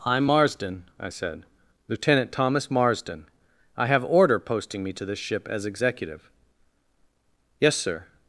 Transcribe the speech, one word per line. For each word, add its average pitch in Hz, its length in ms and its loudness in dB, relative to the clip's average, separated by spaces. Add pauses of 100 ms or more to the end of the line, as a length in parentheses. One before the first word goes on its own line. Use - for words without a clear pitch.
"I'm 127 220 2
Marsden," 139 600 2 (140)
I 95 100 -8
said. 80 340 -8 (440)
"Lieutenant 123 440 0
Thomas 135 380 -2
Marsden. 113 560 0 (500)
I 120 120 -2
have 135 160 2
order 151 360 4
posting 101 440 -4
me 95 100 -6
to 101 120 -8
this 101 140 -6
ship - 300 -6
as 104 160 -4
Executive." 101 640 -4 (1300)
"Yes, 147 160 4
sir. 85 340 -6 (180)